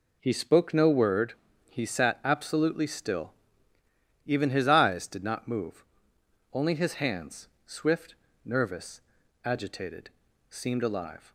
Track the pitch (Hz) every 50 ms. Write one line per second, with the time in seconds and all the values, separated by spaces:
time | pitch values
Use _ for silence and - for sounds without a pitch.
0 | _ _ _ _ _ 131 117 - - _ 151 170 170 - - 156 156 160 147 127
1 | 113 104 95 101 117 113 - _ _ _ _ _ _ _ - - 113 - - -
2 | 127 117 - - - 131 147 147 - - - 156 156 160 - - 156 143 - -
3 | _ 110 95 85 78 - _ _ _ _ _ _ _ _ _ _ _ _ _ _
4 | _ _ _ _ _ 156 143 143 139 135 127 139 123 135 151 160 139 101 90 87
5 | - - - 98 90 110 113 - - - 120 110 87 80 - - _ _ _ _
6 | _ _ _ _ _ _ _ _ _ _ - 127 143 165 170 147 175 165 - -
7 | 143 131 101 87 78 - - - - _ _ _ _ - - - - 151 165 165
8 | - - - _ _ _ _ _ _ 113 117 131 123 95 87 87 - - - -
9 | _ _ _ _ _ _ _ _ - 120 123 120 104 92 - - 98 85 82 85
10 | - - _ _ _ _ _ _ _ _ - - - 127 123 123 120 113 104 95
11 | 87 80 76 - - -